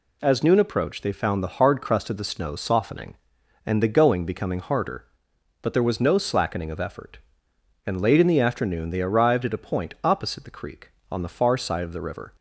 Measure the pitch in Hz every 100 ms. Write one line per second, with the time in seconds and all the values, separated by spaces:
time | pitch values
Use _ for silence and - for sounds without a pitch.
0 | _ _ 143 131 156 190 196 101 80 -
1 | 101 98 107 101 92 - 131 143 - 107
2 | - 104 101 - 78 73 - 113 - -
3 | - - _ _ _ _ - 107 110 127
4 | 156 90 85 90 95 90 - 135 71 65
5 | _ _ _ _ _ _ 117 127 120 110
6 | 127 190 - 104 80 - 80 80 92 -
7 | - - _ _ _ _ _ _ - 92
8 | 104 151 175 156 120 - 110 85 82 90
9 | 92 110 117 123 120 104 - 143 85 -
10 | 160 196 107 - - - - - - _
11 | _ 92 87 - 123 127 - 87 87 85
12 | 82 73 - _